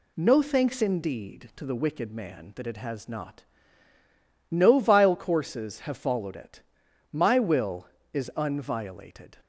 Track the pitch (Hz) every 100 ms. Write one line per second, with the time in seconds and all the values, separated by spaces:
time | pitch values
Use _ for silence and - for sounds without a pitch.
0 | _ - 175 294 294 269 254 - 208 185
1 | 151 123 98 - - - 135 120 151 147
2 | 110 110 95 78 82 104 117 104 120 113
3 | - 113 87 - _ _ _ _ _ _
4 | _ _ _ _ _ 170 185 277 220 202
5 | 196 180 - 165 139 127 107 - - 135
6 | 143 123 98 92 - - _ _ _ _
7 | _ 147 185 254 202 147 104 90 - _
8 | _ 147 123 - 151 143 135 117 101 92
9 | 90 - - -